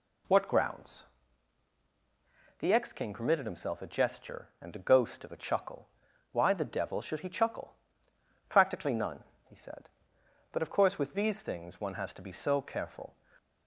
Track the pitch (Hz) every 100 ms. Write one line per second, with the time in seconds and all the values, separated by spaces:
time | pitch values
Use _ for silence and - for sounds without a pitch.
0 | _ _ _ 196 - 113 73 - - -
1 | - _ _ _ _ _ _ _ _ _
2 | _ _ _ _ - _ 175 220 233 -
3 | 113 101 117 160 117 87 98 85 90 -
4 | 123 - - 82 - _ 135 107 - 131
5 | 117 - 80 82 - 110 - - - _
6 | _ _ _ 120 143 190 131 104 85 98
7 | - 156 180 - 226 - - _ _ _
8 | _ _ _ _ _ 202 185 - 151 117
9 | 98 73 - _ _ - - - - _
10 | _ _ _ _ _ - 160 - 190 -
11 | 139 196 214 208 - 87 85 - 98 95
12 | 95 - 95 90 151 143 - 104 87 -
13 | - _ _ _ _ _